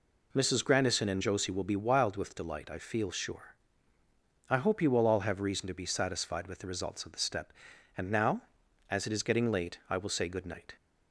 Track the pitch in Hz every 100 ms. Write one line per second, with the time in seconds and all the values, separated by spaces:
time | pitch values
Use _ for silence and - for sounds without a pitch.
0 | _ _ _ 135 127 120 - 135 131 -
1 | 104 95 107 101 - 95 92 101 110 135
2 | 113 92 92 - 85 76 76 80 - 117
3 | 98 - - 90 - _ _ _ _ _
4 | _ _ _ _ _ 131 180 214 156 123
5 | 113 110 104 95 101 95 95 92 87 -
6 | 92 90 - 85 87 92 92 90 92 -
7 | - - - - - - - - _ -
8 | 92 107 110 214 _ _ _ _ _ 98
9 | 107 107 - 113 120 98 85 - - 92
10 | 98 - 87 92 87 - - - _ _
11 | _